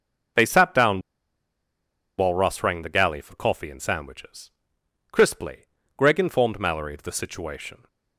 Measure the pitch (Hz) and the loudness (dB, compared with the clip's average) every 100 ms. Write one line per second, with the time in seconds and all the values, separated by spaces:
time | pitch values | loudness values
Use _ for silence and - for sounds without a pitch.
0 | _ _ _ - 113 185 180 - 117 98 | _ _ _ 2 4 4 4 4 4 2
1 | - _ _ _ _ _ _ _ _ _ | -6 _ _ _ _ _ _ _ _ _
2 | _ - 92 87 92 - 104 87 80 87 | _ -2 0 2 0 0 -4 -4 -2 2
3 | 92 76 - - 117 92 78 67 - 87 | 2 0 -14 -6 -4 -4 -8 -10 -6 -6
4 | 69 - - - - _ _ _ _ _ | -6 -18 -20 -20 -20 _ _ _ _ _
5 | _ - - - 80 - _ _ _ - | _ 2 2 2 -12 -14 _ _ _ 0
6 | 139 160 180 - 120 95 92 78 76 73 | 2 2 0 0 0 0 -4 -4 -8 -10
7 | - - - - 82 69 - - _ _ | -10 -8 -10 -10 -12 -12 -16 -18 _ _
8 | _ | _